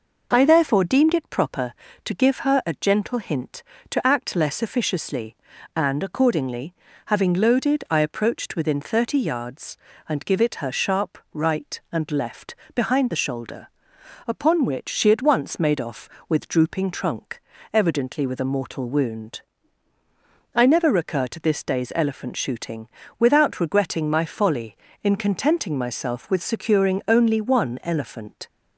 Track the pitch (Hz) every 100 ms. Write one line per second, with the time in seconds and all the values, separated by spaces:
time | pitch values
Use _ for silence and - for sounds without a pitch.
0 | _ _ _ 240 277 330 320 202 180 262
1 | 311 330 _ - 143 - 123 - - -
2 | - 185 262 - 269 277 - 151 - 208
3 | 190 240 - 135 - - _ - _ -
4 | 262 285 - 180 151 - - 247 - 175
5 | - 131 110 _ _ - - - 143 139
6 | 180 - 202 160 131 120 151 _ _ -
7 | - 202 185 180 220 254 285 294 - 156
8 | 151 - 220 - - - 151 143 - 220
9 | 240 285 196 120 120 131 - - _ -
10 | - 147 - 190 226 - 135 - - 190
11 | 185 - _ 147 160 151 - - _ 165
12 | 156 147 117 - - - - - 202 269
13 | 247 151 - 120 110 110 - _ _ _
14 | - - - - 302 349 202 131 - -
15 | 214 214 262 214 - - 156 147 117 117
16 | - - _ 156 - - 160 - 190 -
17 | 175 117 _ - _ - - 220 180 151
18 | 131 - 135 127 131 135 131 - 120 143
19 | 127 110 110 - _ _ _ _ _ _
20 | _ _ _ _ _ - 254 330 320 196
21 | - 143 127 160 160 147 - 131 123 -
22 | 147 - 127 - - 120 - 113 113 -
23 | - _ 233 294 302 - 165 202 190 165
24 | 151 156 165 - 202 135 113 _ _ _
25 | 202 202 202 185 277 330 - 143 123 -
26 | 131 123 - 185 - 226 - 202 190 190
27 | - 233 233 220 214 254 131 120 - 160
28 | - - 104 _ - _ _